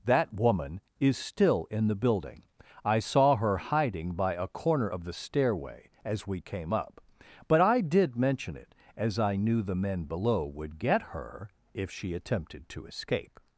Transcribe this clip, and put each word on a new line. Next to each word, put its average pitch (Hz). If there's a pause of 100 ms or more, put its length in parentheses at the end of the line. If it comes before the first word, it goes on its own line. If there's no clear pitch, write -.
"That 135
woman 95 (180)
is 135
still 123
in 107
the 107
building. 101 (400)
I 110
saw 139
her 101
hiding 98
by 92
a 87
corner 143
of 87
the 87
stairway 117 (160)
as 104
we 95
came 85
up; - (480)
but 160
I 233
did 160
mention 123
it, - (220)
as 107
I 101
knew 110
the 95
men 92
below 90
would 76
get 151 (100)
her 65 (240)
if 95
she 90
attempted 85
to -
escape." - (160)